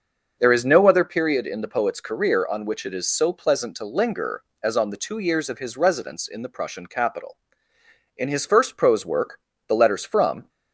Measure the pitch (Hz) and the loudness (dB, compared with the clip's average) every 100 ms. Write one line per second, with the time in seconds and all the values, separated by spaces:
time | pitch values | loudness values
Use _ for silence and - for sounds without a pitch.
0 | _ _ _ _ 123 120 127 160 196 175 | _ _ _ _ 2 2 4 6 6 4
1 | - 170 160 135 104 104 107 123 104 - | 0 -2 0 -2 -2 -8 -4 -2 -2 -2
2 | - 117 196 98 - 107 107 107 - 92 | -10 -4 0 0 0 -4 -6 -6 -6 -6
3 | 87 - 160 180 - 139 117 - 107 139 | -6 -2 -2 -2 -2 -2 -4 -10 -6 -2
4 | 233 160 65 52 _ _ 110 113 107 101 | -2 -4 -6 -8 _ _ -2 -2 -2 -6
5 | - 220 180 160 143 117 127 120 180 143 | -8 -4 -2 -2 -4 -8 -10 0 0 0
6 | - - - 110 123 - 80 - 90 131 | -8 -12 -12 -10 -12 -8 -8 -8 -8 -2
7 | 117 - - - _ _ _ _ _ _ | -2 -2 -14 -20 _ _ _ _ _ _
8 | _ - 131 143 - 214 254 - 139 110 | _ -8 -4 -4 4 4 4 2 4 4
9 | 87 76 - - _ _ _ 110 113 98 | 0 -2 -2 -8 _ _ _ 4 4 4
10 | - 214 117 69 - _ _ | -2 0 0 -2 -14 _ _